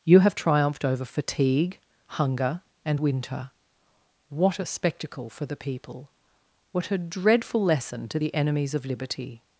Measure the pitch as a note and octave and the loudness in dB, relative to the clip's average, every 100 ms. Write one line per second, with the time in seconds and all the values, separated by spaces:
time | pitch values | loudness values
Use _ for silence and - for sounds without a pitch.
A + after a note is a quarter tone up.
0 | - F#3 F#3+ - E3+ D3 D3 D3 C3+ B2+ | 10 8 8 2 2 2 2 0 -2 -2
1 | C3 - - - C3+ C3 F3+ - _ _ | -2 -6 -4 0 2 4 0 -4 _ _
2 | _ - C#3 C3 B2+ E3+ _ _ D3+ D3 | _ -2 0 0 -2 -4 _ _ -4 0
3 | D3 C3 - C3 C3+ _ _ _ _ _ | 0 -2 -6 -10 -10 _ _ _ _ _
4 | _ _ _ C#3+ F#3+ F3+ E3+ - F3 - | _ _ _ 0 0 0 -8 -2 -2 -2
5 | D3+ - A#2+ - C#3 D3 C#3+ B2+ - B2 | -12 -10 -12 -8 -8 -6 -8 -8 -10 -16
6 | C#3+ _ _ _ _ _ _ F3+ - F#3+ | -16 _ _ _ _ _ _ -6 -2 -4
7 | E3+ F#3 G3 A#3 - A3+ F#3+ D3+ - A#2 | -4 0 2 2 2 0 2 2 -2 -10
8 | A2+ D#3 D3+ D#3 D3 D3 C#3 C#3+ C3 B2 | -6 -2 -2 0 0 0 -2 -4 -4 -6
9 | C3 - B2 A2+ _ | -6 -8 -10 -14 _